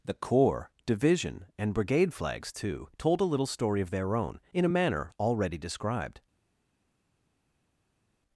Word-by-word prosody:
The - - -4
corps, - - +3 0.2
division, 125 - +2
and 105 0 -1
brigade 140 - +3
flags, 80 - -6
too, - - -6
told 165 +4 +2
a 195 - +4
little 140 -5 +1
story 105 -6 0
of 90 - -4
their 95 +3 -1
own, 115 - -3
in 180 0 +2
a 175 - +5
manner 180 0 +1
already 105 -7 0
described. 75 - -5
115 Hz, 135 wpm, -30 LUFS, 100-165 Hz, 0.2 s, a